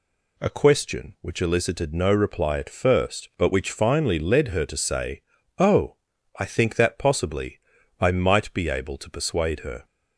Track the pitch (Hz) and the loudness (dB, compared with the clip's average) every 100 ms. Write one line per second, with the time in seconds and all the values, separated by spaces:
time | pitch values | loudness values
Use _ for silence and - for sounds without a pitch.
0 | _ _ _ _ - - 147 147 - 60 | _ _ _ _ -6 2 4 4 -2 -8
1 | - - - - 87 87 92 87 80 82 | -10 -12 -10 -4 0 0 0 -4 -4 0
2 | 92 104 101 - 76 73 69 - 131 110 | 2 2 2 0 -2 -2 -6 -2 2 2
3 | - - - - 87 95 - - 110 147 | 2 -8 -16 0 2 2 -2 -2 2 2
4 | 143 82 80 131 135 90 71 - - 65 | 2 0 2 2 2 -2 -4 -4 -4 -4
5 | 64 69 _ _ _ - 190 165 71 _ | -4 -10 _ _ _ 0 4 4 0 _
6 | _ _ _ - 98 - 113 - 117 - | _ _ _ -8 -4 0 0 2 0 2
7 | 139 139 80 73 65 - _ _ _ _ | -2 0 -4 -6 -8 -12 _ _ _ _
8 | 90 92 92 104 - - 80 65 65 67 | 0 4 4 4 2 -4 -2 -4 -6 -12
9 | - 73 - 87 80 78 - 58 - _ | -12 -8 -4 -2 -2 -4 -8 -12 -16 _
10 | _ | _